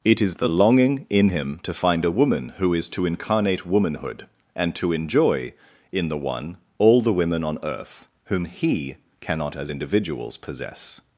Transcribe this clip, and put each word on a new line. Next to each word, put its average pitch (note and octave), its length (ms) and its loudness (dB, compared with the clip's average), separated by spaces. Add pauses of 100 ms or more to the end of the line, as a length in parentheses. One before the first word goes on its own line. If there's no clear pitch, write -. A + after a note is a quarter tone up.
It A2 160 6
is F#2+ 160 0
the E2 140 -2
longing B2+ 640 2
in G2+ 180 4
him D2 360 -2
to F2 100 -6
find E2+ 320 0
a E2+ 60 2
woman F2+ 460 0
who F#2 160 0
is E2 180 -2
to F2+ 140 -2
incarnate F#2+ 600 0
womanhood, D#2+ 640 -2 (280)
and F2 220 -2
to F2 160 0
enjoy, D#2+ 580 0 (400)
in F#2 160 -2
the D2+ 100 -2
one, C#2 380 -6 (220)
all A2+ 240 8
the A2 120 2
women E2+ 300 2
on D#2 200 -2
earth, A#1+ 440 -8 (180)
whom F2+ 200 -2
he E2 500 -2 (280)
cannot D#2 340 -4
as D2 160 -6
individuals D2 680 -2
possess. - 640 -10 (180)